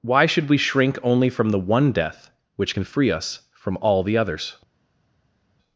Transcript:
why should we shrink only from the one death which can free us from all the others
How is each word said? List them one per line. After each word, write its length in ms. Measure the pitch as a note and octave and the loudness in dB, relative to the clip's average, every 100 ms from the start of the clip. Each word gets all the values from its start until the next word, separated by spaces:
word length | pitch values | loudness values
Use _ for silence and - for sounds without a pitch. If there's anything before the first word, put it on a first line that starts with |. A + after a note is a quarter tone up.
why 220 | A#2 C3 | 2 2
should 240 | D#3+ - C#3+ | 4 0 0
we 80 | D3 | 0
shrink 400 | - C3+ C3 C3+ | 2 2 0 0
only 260 | B2 B2 B2+ | 0 2 2
from 220 | - A2 | 2 0
the 80 | G2+ | 0
one 320 | F#2 A#2 C#3+ | 2 2 2
death 400 | F#2 D#2 - - _ _ | 0 -4 -8 -20 _ _
which 180 | - G2 | -6 -4
can 140 | - | -4
free 280 | F#2 - B2+ | -6 -2 0
us 380 | D#2+ - - _ | -2 -6 -14 _
from 280 | _ - F#2 | _ -8 -2
all 220 | G#2+ F#2+ | 0 0
the 160 | F#2 A2 | 0 -2
others 380 | G2+ D#2+ - - _ _ _ _ _ _ _ _ _ _ _ | -2 -6 -10 -16 _ _ _ _ _ _ _ _ _ _ _